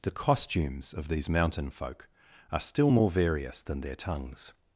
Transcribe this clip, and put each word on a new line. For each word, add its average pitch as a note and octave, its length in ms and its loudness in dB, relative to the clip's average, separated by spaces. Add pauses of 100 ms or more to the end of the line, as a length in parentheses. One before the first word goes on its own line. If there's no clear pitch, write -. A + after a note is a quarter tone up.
The F#2+ 80 -2
costumes D2 800 -2
of D2+ 180 -8
these D#2 180 -2
mountain E2 420 2
folk - 400 -10 (440)
are D#2 80 -2
still C#3+ 320 4
more A2 180 6
various E2 540 0
than C#2+ 180 -6
their C2+ 140 -8
tongues. C#2 580 -8 (220)